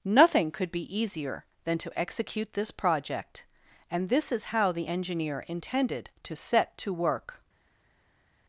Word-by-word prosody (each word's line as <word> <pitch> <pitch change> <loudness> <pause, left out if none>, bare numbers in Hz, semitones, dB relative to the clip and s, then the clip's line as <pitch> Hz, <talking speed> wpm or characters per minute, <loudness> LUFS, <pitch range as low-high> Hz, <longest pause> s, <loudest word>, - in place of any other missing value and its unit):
Nothing 210 - +7
could 185 -2 -3
be 175 +2 -5
easier 170 -11 -3 0.2
than 165 0 +1
to - - -3
execute 215 +4 -2
this 210 +2 -2
project, - - -1 0.4
and 180 +1 -2
this 285 +4 +3
is 225 -3 0
how 215 -4 +3
the 170 -2 -4
engineer 170 -5 -2
intended 240 +10 -2
to - - -5
set - - +2
to 200 - 0
work. 185 - -2
185 Hz, 140 wpm, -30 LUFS, 170-225 Hz, 0.4 s, Nothing